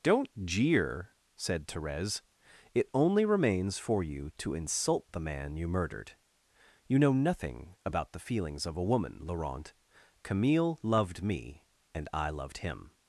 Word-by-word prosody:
"Don't 190 - +3
jeer," 115 - +2 0.2
said 85 -5 -2
Thérèse. 85 +5 -3 0.5
"It - - +2
only 175 +11 +6
remains 100 - +3
for 110 -4 +1
you 75 -3 -7
to - - -4
insult 80 -2 +1
the - - -6
man 75 -2 -6
you 85 +1 -4
murdered. 85 -3 -3 0.7
You 135 +2 +5
know 140 -2 +7
nothing 130 - -1
about - - -2
the - - -10
feelings 80 - -3
of 85 0 -6
a 90 - -1
woman, 115 -2 +1
Laurent; 80 -5 -6 0.5
Camille 155 +11 +3
loved 110 -5 +2
me 100 -2 -5 0.3
and 80 -2 -7
I 75 0 0
loved 75 -2 -8
him." - - -8
90 Hz, 145 wpm, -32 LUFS, 80-130 Hz, 0.7 s, know